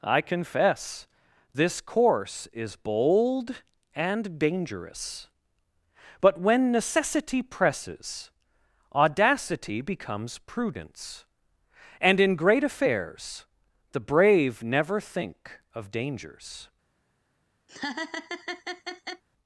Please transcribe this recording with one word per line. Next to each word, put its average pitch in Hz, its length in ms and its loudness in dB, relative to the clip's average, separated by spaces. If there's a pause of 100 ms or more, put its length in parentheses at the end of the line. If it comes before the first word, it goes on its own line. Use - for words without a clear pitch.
I 127 180 2
confess - 840 -2 (460)
this 160 280 0
course 175 680 0
is 113 240 -8
bold 220 840 0 (320)
and 185 460 -4
dangerous, 151 880 -4 (960)
but 190 180 6
when 240 320 4
necessity 262 720 0
presses, - 920 -4 (640)
audacity 151 880 2
becomes 117 580 -6
prudence, - 840 -8 (760)
and 185 200 6
in 196 160 6
great 202 280 4
affairs 113 800 -4 (460)
the - 80 -6
brave 147 640 4
never 151 360 0
think - 600 -10 (140)
of 101 160 -10
dangers. 117 800 -8 (2750)